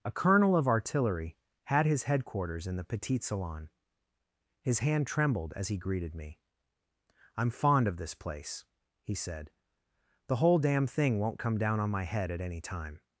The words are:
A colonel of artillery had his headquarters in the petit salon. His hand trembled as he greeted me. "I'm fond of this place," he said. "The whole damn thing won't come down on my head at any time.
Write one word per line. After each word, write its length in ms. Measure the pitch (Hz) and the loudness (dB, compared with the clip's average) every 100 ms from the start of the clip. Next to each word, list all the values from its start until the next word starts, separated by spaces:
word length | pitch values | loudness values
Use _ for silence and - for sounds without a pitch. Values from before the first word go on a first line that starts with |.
A 80 | - | -6
colonel 460 | - 180 202 202 175 | 0 4 6 6 4
of 100 | 131 | 4
artillery 680 | 113 - 147 120 87 80 - _ _ | 2 2 0 2 0 -4 -10 _ _
had 200 | - 143 | 0 2
his 180 | 156 147 | 4 0
headquarters 640 | - 143 - 101 85 82 | 0 0 0 -4 -4 -4
in 100 | 90 | -4
the 80 | 92 | -4
petit 360 | 90 107 - 127 | -4 -6 -2 -2
salon. 500 | - 101 87 78 78 _ _ _ _ _ _ _ _ _ | -2 -4 -4 -8 -12 _ _ _ _ _ _ _ _ _
His 180 | 135 120 | -2 0
hand 260 | 143 151 | 2 0
trembled 480 | 139 - 147 104 80 | 0 0 2 0 -2
as 140 | - 98 | -6 -4
he 100 | 101 | -4
greeted 380 | 92 95 85 | -2 -2 -4
me. 240 | 80 78 - _ _ _ _ _ _ _ _ _ - | -8 -12 -14 _ _ _ _ _ _ _ _ _ -2
"I'm 120 | 120 | -2
fond 380 | - 147 143 110 | 2 2 4 2
of 100 | 85 | -2
this 180 | 82 | -8
place," 500 | - 87 76 - - _ _ _ _ | -8 -8 -8 -10 -14 _ _ _ _
he 100 | - | -6
said. 380 | 98 - 78 76 _ _ _ _ _ _ _ - | -6 -6 -8 -10 _ _ _ _ _ _ _ -4
"The 100 | 120 | 2
whole 200 | 165 175 | 4 4
damn 300 | 143 143 135 | 4 2 2
thing 320 | - 143 107 | 2 2 2
won't 200 | 107 - | 0 -2
come 180 | 117 110 | -2 0
down 220 | 110 110 | 0 2
on 100 | 104 | 0
my 140 | 101 | 0
head 280 | 90 113 90 | -2 -2 -2
at 100 | 87 | -2
any 200 | 90 85 | -4 -6
time. 400 | - 90 78 76 _ _ | -6 -6 -8 -12 _ _